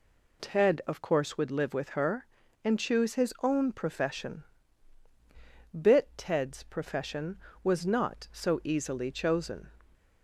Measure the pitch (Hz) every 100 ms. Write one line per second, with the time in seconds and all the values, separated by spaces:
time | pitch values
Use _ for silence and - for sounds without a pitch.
0 | _ _ _ _ - 202 202 165 - 156
1 | - 156 147 - 143 139 143 139 135 -
2 | 147 233 - _ _ _ 220 214 - 233
3 | 226 - 247 - 254 277 269 - 160 -
4 | 135 - 131 117 - _ _ _ - -
5 | - _ _ - - - - 165 185 277
6 | - - - 160 135 - - - 151 143
7 | - 147 160 196 - - 185 175 175 233
8 | 180 - - - 185 160 147 151 143 131
9 | 127 - 165 165 160 98 - - - _
10 | _ _